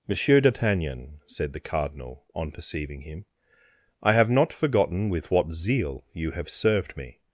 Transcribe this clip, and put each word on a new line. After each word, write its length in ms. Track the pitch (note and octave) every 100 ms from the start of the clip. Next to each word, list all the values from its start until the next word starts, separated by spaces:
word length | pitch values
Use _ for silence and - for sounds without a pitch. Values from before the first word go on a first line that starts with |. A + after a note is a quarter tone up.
| -
"Monsieur 340 | G2+ - C#3
d'Artagnan," 760 | C3+ - A2+ G2 D#2 B1+ C2 D2 _
said 260 | - D2+
the 60 | D2
cardinal, 640 | - D#2+ D2 D2 B1+ B1+ _
on 180 | - D#2+
perceiving 520 | - - D#2 D2 C#2+
him, 240 | D2 D#2 - _ _ _ _ _ _ _
"I 120 | G#2
have 160 | A2 A2+
not 220 | B2+ D#3+
forgotten 580 | - D3+ A2+ D#2 F2 G#2+
with 200 | E2+ -
what 220 | F2+ E2
zeal 520 | D#2+ F#2 C3 D#2 C2+ _
you 200 | E2+ D#2+
have 180 | F2 E2
served 460 | - A2 G#2+ - -
me. 240 | C2 - _